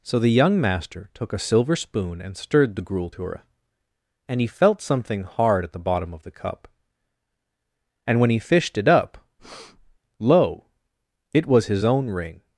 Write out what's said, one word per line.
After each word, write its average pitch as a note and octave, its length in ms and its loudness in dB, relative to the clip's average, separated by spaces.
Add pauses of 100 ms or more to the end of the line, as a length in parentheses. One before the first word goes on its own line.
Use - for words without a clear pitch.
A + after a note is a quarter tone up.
So - 160 -2
the A#2 100 4
young D3 300 4
master F#2 540 -4
took - 200 -10
a G#2 60 -6
silver B2 360 0
spoon F2+ 460 -6
and F#2 140 -12
stirred C3+ 400 0
the G2+ 60 -6
gruel; F2+ 280 -4
to - 140 -12
her F2 200 -10 (840)
and B2 120 -2
he A#2 60 0
felt G3 360 2
something A2+ 400 -4
hard G2 420 0
at E2+ 100 -10
the F#2 60 -12
bottom F2 340 -4
of E2 120 -16
the - 80 -18
cup. - 340 -10 (1400)
And A#2 140 2
when A#2+ 100 4
he A2+ 100 2
fished - 360 0
it G#2+ 120 0
up, D#3 300 2 (1040)
lo! C3 460 2 (680)
it E3 140 2
was B2 200 4
his G2+ 180 -2
own C3 280 0
ring E2 320 -10 (140)